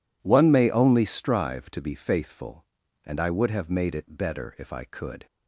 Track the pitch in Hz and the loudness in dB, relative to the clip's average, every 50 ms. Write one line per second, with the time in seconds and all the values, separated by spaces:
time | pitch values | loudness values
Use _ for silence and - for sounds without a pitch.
0 | _ _ _ _ _ 92 113 139 160 160 147 131 120 117 - 113 127 135 123 120 | _ _ _ _ _ 4 4 6 6 6 6 6 4 4 4 4 4 4 4 4
1 | 113 - - - - - 120 101 80 65 64 65 - - - 76 71 73 71 - | 2 0 -4 -8 -4 -2 -2 -2 -2 -4 -6 -8 -12 -12 -12 -10 -8 -8 -10 -8
2 | - - 101 85 71 - - - 64 57 57 - _ _ _ _ _ _ _ _ | -2 -2 -2 -2 -2 -6 -14 -14 -14 -14 -14 -16 _ _ _ _ _ _ _ _
3 | _ - 76 76 85 87 87 95 120 107 107 104 87 80 92 92 90 87 78 76 | _ -10 -6 -4 -4 -4 -2 -2 -2 -2 -2 -6 -4 -4 -4 -2 -2 -2 -4 -6
4 | - _ 76 - 98 82 76 67 62 57 - - 71 - - 62 64 _ - - | -10 _ -8 -6 -6 -6 -6 -8 -12 -12 -14 -16 -16 -12 -12 -14 -14 _ -14 -12
5 | 82 67 - - - _ _ _ _ | -12 -12 -12 -14 -18 _ _ _ _